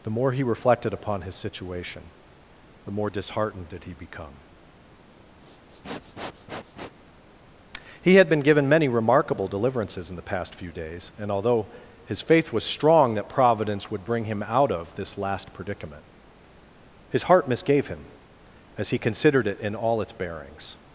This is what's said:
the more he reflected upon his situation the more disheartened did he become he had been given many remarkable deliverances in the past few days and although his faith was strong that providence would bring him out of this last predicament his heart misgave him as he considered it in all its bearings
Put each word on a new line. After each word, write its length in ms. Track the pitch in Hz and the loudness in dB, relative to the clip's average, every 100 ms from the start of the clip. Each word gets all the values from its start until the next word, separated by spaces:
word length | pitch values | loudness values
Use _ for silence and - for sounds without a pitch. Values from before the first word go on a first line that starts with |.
the 60 | 113 | -4
more 220 | 110 135 | -2 0
he 120 | 127 | 0
reflected 500 | 127 110 123 117 110 | -2 2 4 4 2
upon 280 | 98 - 101 | -6 -6 -6
his 140 | 90 | -6
situation 720 | - 104 - 90 90 87 - 80 - - - - - - - | -10 -10 -10 -10 -10 -10 -14 -18 -20 -20 -20 -20 -20 -20 -18
the 60 | - | -8
more 180 | 101 104 | -4 -4
disheartened 600 | 101 - 110 107 98 82 | -4 -6 -4 -4 -6 -14
did 140 | 90 | -14
he 100 | - | -14
become 480 | 87 85 - 78 69 - - - - - - - - - - - - - - - - - - - - - - - - - - - - - - - - - - - - | -16 -16 -14 -16 -18 -20 -20 -20 -20 -20 -20 -20 -20 -20 -20 -20 -20 -20 -20 -14 -14 -14 -14 -14 -14 -14 -14 -14 -16 -16 -18 -20 -20 -20 -20 -20 -20 -18 -18 -18 -2
he 140 | 175 | 6
had 140 | 190 175 | 8 8
been 120 | 156 | 6
given 260 | 139 151 135 | 6 6 6
many 220 | 160 143 | 4 4
remarkable 580 | 117 113 135 - 104 95 | 2 4 4 4 -2 -2
deliverances 640 | 98 123 131 98 - 85 | -2 -2 -2 -6 -8 -10
in 60 | 87 | -12
the 60 | |
past 320 | - 95 85 | -6 -6 -6
few 180 | - 90 | -10 -12
days 400 | 82 80 87 - - | -10 -12 -12 -14 -12
and 140 | 104 | -6
although 360 | 98 110 117 101 - - - | -2 2 0 -2 -14 -20 -20
his 160 | - 104 | -10 -8
faith 320 | - 165 156 | 2 2 4
was 120 | 110 | -4
strong 500 | - - 151 165 127 | -4 0 6 6 6
that 140 | 107 - | 0 -4
providence 640 | - 123 110 104 101 - | 4 4 4 -2 -4 -6
would 140 | 104 | -10
bring 220 | 92 117 107 | -4 -4 -2
him 180 | 104 | -6
out 260 | 101 120 139 | -2 2 2
of 240 | 87 85 | 0 -6
this 240 | - - - | -10 -10 -6
last 340 | 98 98 - | -6 -6 -8
predicament 520 | - 92 101 82 76 - - - - - - - - - - - | -12 -10 -10 -12 -16 -20 -20 -20 -20 -20 -20 -20 -20 -20 -20 -4
his 140 | 127 | -4
heart 240 | - 180 - | 4 4 4
misgave 400 | 120 - 139 - | -4 2 0 0
him 160 | 82 71 - - - - - - - | -10 -14 -20 -20 -20 -20 -20 -18 -8
as 140 | 104 | -4
he 80 | 123 | -2
considered 500 | 120 104 156 139 101 | -2 2 4 4 0
it 100 | 98 | -4
in 140 | 107 | -6
all 260 | 104 113 113 | -4 -2 -2
its 120 | 95 | -4
bearings 640 | - 90 82 69 80 - - - | -8 -10 -10 -14 -16 -16 -16 -20